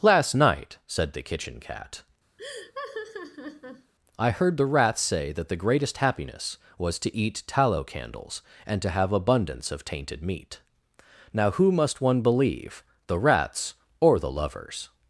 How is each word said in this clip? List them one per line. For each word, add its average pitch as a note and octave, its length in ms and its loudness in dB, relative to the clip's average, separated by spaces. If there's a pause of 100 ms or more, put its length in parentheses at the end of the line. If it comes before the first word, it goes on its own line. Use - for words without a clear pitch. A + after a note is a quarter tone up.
"Last F#3+ 300 6
night," B2+ 540 2
said D#2+ 260 -2
the C2+ 80 -6
kitchen - 380 -8
cat, - 420 -12 (2250)
"I A#2 120 2
heard F3+ 260 0
the C#3 80 2
rats C3+ 380 2
say D2+ 300 -2
that E2+ 180 -6
the F#2 80 -2
greatest B2 400 0
happiness - 580 -4 (220)
was E2+ 220 -2
to - 140 -4
eat A2 320 -2
tallow G#2+ 380 2
candles, - 560 -12 (260)
and G#2 140 -2
to G2 80 -2
have F#2+ 240 2
abundance F#2 600 0
of D2 120 -8
tainted - 380 -8
meat. F2 400 -8 (720)
Now G#2 160 4
who F#3+ 220 4
must D#3 280 0
one B2+ 220 2
believe, A#2+ 600 2 (260)
the F2 100 0
rats G#2+ 560 2 (260)
or D3+ 180 6
the C#2 140 -4
lovers?" D2 560 -6 (220)